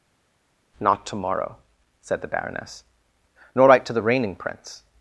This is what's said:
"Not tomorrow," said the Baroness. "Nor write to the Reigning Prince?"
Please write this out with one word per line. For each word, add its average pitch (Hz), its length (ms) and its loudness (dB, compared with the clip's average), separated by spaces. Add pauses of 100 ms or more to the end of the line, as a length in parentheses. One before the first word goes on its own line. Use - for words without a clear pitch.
(800)
"Not 101 260 0
tomorrow," 95 500 -6 (460)
said 90 180 -6
the - 60 -10
Baroness. - 580 -10 (680)
"Nor 131 140 6
write 131 200 8
to 131 60 -8
the 113 100 0
Reigning 110 340 0
Prince?" - 460 -14 (200)